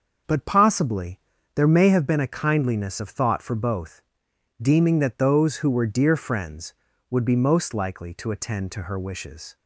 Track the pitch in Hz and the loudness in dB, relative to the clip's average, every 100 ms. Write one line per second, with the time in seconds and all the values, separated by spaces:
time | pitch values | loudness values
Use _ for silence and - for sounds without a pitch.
0 | _ _ - 151 - 196 214 - 139 101 | _ _ -2 -2 2 4 4 2 -2 -2
1 | 87 92 _ _ _ - 151 165 196 190 | -6 -12 _ _ _ 0 4 6 6 4
2 | 143 151 135 - 151 151 127 110 98 - | 2 0 -2 -4 0 0 0 -2 -4 -6
3 | 104 - 123 104 - 113 120 101 80 _ | -10 -2 -2 -2 -4 -4 -2 -4 -6 _
4 | _ _ _ _ _ _ 117 156 170 165 | _ _ _ _ _ _ 2 4 4 2
5 | 139 - 135 147 156 - 143 123 117 123 | 0 0 2 4 2 0 -2 0 0 2
6 | 147 160 - 113 82 76 - _ _ _ | 2 2 -2 -4 -4 -12 -16 _ _ _
7 | _ 123 117 123 131 170 - 107 95 - | _ -2 0 2 2 2 0 -4 -6 -6
8 | 87 - 113 104 - 104 95 - 87 98 | -14 -8 -8 -6 -6 -6 -6 -8 -8 -8
9 | 92 90 71 73 - _ | -6 -10 -12 -16 -20 _